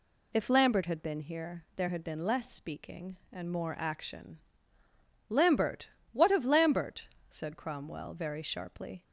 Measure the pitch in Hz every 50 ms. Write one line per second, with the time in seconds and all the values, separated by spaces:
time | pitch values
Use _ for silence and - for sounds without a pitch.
0 | _ _ _ _ _ _ - 226 - - 254 269 269 254 220 196 180 170 170 156
1 | - 160 151 151 147 147 165 165 165 170 175 170 - _ _ - 180 175 175 170
2 | 165 165 156 156 165 196 240 262 233 - - - _ 170 147 - - - - -
3 | 175 190 185 - _ _ - 185 175 175 175 175 165 160 151 - 160 160 156 -
4 | - - - - - - 160 - _ _ _ _ _ _ _ _ _ _ _ _
5 | _ _ _ _ _ _ 208 262 339 359 302 190 165 - - - - - _ _
6 | _ _ - 226 311 - 392 330 233 254 294 311 330 320 262 185 135 - - -
7 | - - - _ _ _ - - - 151 - - - 165 151 143 143 156 151 -
8 | 78 - 165 165 170 151 147 151 156 - - 175 185 - _ - 190 185 185 175
9 | _ _